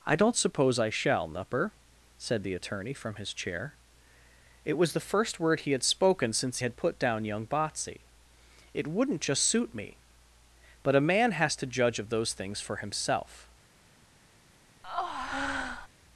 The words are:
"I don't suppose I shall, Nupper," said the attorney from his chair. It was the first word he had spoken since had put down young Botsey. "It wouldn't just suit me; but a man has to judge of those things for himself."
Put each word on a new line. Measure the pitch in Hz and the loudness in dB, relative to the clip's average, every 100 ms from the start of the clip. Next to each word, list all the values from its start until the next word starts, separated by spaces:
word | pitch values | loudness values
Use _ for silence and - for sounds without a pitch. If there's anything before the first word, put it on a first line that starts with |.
"I | - | 0
don't | 156 214 | 4 4
suppose | - 190 - 131 120 | 4 0 4 4 4
I | 110 | 0
shall, | - 147 110 82 | 0 0 0 -2
Nupper," | 80 - 123 202 - - - _ - | -6 -4 -2 -2 -6 -20 -20 _ -14
said | - 117 | -2 -2
the | 98 | 0
attorney | 90 - 101 104 | -6 -4 -6 -6
from | 139 113 | -8 -8
his | 104 101 | -8 -10
chair. | - 101 85 135 - - - - - - - - - | -6 -6 -6 -8 -12 -20 -20 -20 -20 -20 -20 -20 -10
It | - | -4
was | 147 170 | 2 2
the | 160 - | 2 0
first | 202 226 - | 0 0 0
word | 160 160 | 2 2
he | - | 2
had | 131 | 2
spoken | - - 190 185 117 | 2 4 4 4 0
since | 107 127 - | 0 -2 -2
had | 123 - | -4 0
put | 175 - | -2 0
down | 131 110 110 | 0 0 -2
young | 104 | -4
Botsey. | 113 143 156 - - - - - - - - - - | -2 -2 -2 -4 -10 -12 -20 -20 -20 -20 -20 -20 -8
"It | - 143 | -6 -2
wouldn't | 180 269 180 | 0 0 0
just | - 139 | 0 2
suit | - 226 233 | 2 2 0
me; | 113 98 - - - - - - - - - | -6 -12 -16 -20 -20 -20 -20 -20 -20 -20 -2
but | 143 139 | 4 6
a | |
man | 151 196 240 | 6 4 4
has | 160 156 - | 4 0 0
to | 131 | -4
judge | 120 120 113 | 2 2 2
of | 104 | -2
those | 113 113 | -2 -2
things | - 98 104 | -4 -8 -8
for | - 104 | -6 -6
himself." | 104 - - 117 - - - - _ - _ _ - - - _ _ _ - - 180 - 359 269 254 269 277 277 - - - _ - | -6 -4 0 -2 -2 -18 -20 -20 _ -20 _ _ -20 -20 -20 _ _ _ -20 -20 -8 -6 -6 -6 -6 -4 -4 -4 -6 -10 -14 _ -20